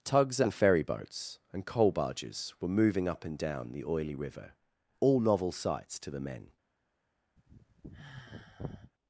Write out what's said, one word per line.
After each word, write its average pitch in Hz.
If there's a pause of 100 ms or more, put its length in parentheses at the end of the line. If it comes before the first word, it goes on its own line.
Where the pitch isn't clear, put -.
Tugs 135
and 113
ferry 92
boats - (140)
and 95
coal 110
barges 65
were 90
moving 98
up 85
and 80
down 71
the 67
oily 78
river, 67 (460)
all 131
novel 98
sights -
to -
the 69
men. 65 (2500)